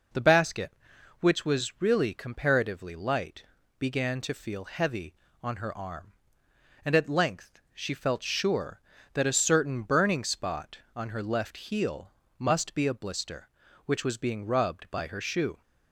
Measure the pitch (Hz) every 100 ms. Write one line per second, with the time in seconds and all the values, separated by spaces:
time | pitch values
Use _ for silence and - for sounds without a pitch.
0 | _ 131 127 165 160 - 90 _ - -
1 | - _ 175 170 156 139 127 _ 196 233
2 | 123 92 123 117 147 131 110 92 90 85
3 | 107 135 82 - - _ _ _ 131 131
4 | 127 127 - 139 - 101 98 - 165 113
5 | 80 _ _ _ 120 117 113 98 95 85
6 | - _ _ _ _ _ _ _ 151 156
7 | 147 151 160 92 - - _ - - 139
8 | 139 123 - - 196 143 90 - _ -
9 | - - 135 135 - 160 143 127 107 143
10 | 202 160 113 - 98 78 - - _ 117
11 | 113 110 104 117 110 - - 208 143 73
12 | - _ _ _ 127 160 - - 143 123
13 | 98 - - 82 - _ _ - - 143
14 | 135 113 123 110 101 127 101 80 - 95
15 | 80 98 - 175 135 80 _ _ _